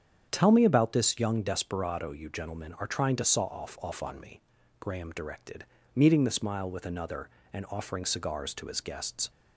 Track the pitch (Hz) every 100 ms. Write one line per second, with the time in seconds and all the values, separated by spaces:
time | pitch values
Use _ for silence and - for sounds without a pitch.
0 | _ _ _ - 190 226 226 131 113 123
1 | 110 - 110 113 98 95 - 95 90 85
2 | 80 73 78 - 82 82 78 - 98 -
3 | 135 131 - - 95 - 73 - 87 -
4 | 65 67 - - _ _ _ _ - 92
5 | 82 82 76 71 - - - _ _ 123
6 | 151 160 127 - 107 101 92 90 92 87
7 | 82 69 - _ _ 101 98 101 - 95
8 | 90 90 82 76 69 - - - - 73
9 | - - - _ _